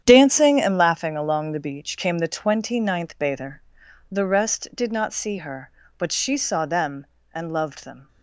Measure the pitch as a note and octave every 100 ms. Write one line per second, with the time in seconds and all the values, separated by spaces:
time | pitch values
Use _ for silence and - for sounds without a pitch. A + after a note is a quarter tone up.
0 | - B3+ C#4 - D4 C#4+ G3 F#3 E3+ E3
1 | E3 D#3 D3+ D3+ D#3 D3+ C#3+ C#3 - -
2 | F3+ E3+ E3 - G#3+ G#3+ G#3+ A#3+ G#3 F3
3 | E3+ - D3 C#3 C3+ C#3 _ _ - -
4 | _ F#3+ F#3+ G3 A3 - - - A#3+ A3
5 | A3 - G#3+ G3+ D3 C3+ C3 _ _ _
6 | F3 - - C#4 - F3 D3+ F3 D3+ C#3
7 | - _ _ E3 E3 D#3+ D#3 - C3 B2+
8 | C3+ _